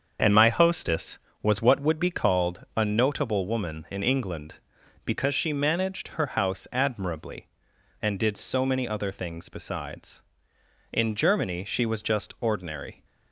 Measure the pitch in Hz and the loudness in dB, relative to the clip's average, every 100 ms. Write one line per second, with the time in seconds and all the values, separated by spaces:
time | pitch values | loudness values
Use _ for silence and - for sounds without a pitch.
0 | _ - 101 104 113 - 170 165 - 82 | _ 2 6 8 6 6 4 4 -2 -2
1 | - - _ _ 104 107 117 139 143 156 | -4 -16 _ _ 2 4 4 4 2 2
2 | 175 - 104 92 87 90 - - 107 107 | -2 2 2 4 2 -2 -6 -2 0 2
3 | 135 - 120 104 92 113 87 78 78 98 | 0 0 -2 0 0 -2 -2 -6 -8 -4
4 | 101 135 104 82 76 - _ _ - _ | 0 0 -2 -6 -8 -16 _ _ -20 _
5 | - 113 135 - 160 147 143 175 190 185 | -6 -2 -2 -2 -2 0 0 0 -4 -6
6 | - - 147 - 98 95 - 123 139 107 | -10 -4 -2 0 0 -2 -6 -2 -2 -2
7 | 92 78 - 65 _ _ _ _ _ _ | -4 -4 -8 -12 _ _ _ _ _ _
8 | 107 98 110 104 - 131 131 131 127 104 | -2 2 0 0 -2 0 0 0 -2 -2
9 | 101 - 87 82 - - - 85 71 - | -4 -4 -6 -6 -8 -12 -6 -6 -6 -10
10 | - - _ _ _ _ _ _ _ 120 | -14 -20 _ _ _ _ _ _ _ -2
11 | 113 107 165 202 104 87 101 - 117 110 | 0 2 2 2 0 -4 -4 -2 0 0
12 | - 107 - - 117 104 87 73 69 - | 0 -2 -2 -4 -2 -2 -4 -8 -10 -14
13 | _ _ _ | _ _ _